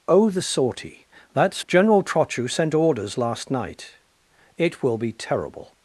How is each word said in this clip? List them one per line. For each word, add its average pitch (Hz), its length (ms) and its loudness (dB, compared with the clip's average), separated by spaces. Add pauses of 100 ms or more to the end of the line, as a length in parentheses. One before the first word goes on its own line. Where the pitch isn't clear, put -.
"Oh, 208 220 6
the 185 120 -2
sortie, - 640 -4 (280)
that's. 170 340 0
General 196 360 4
Trochu 131 460 -2
sent 160 260 -2
orders 147 420 0
last 117 320 -4
night." - 480 -8 (600)
"It 165 260 -2
will 120 140 0
be 110 160 -4
terrible." - 640 -8 (100)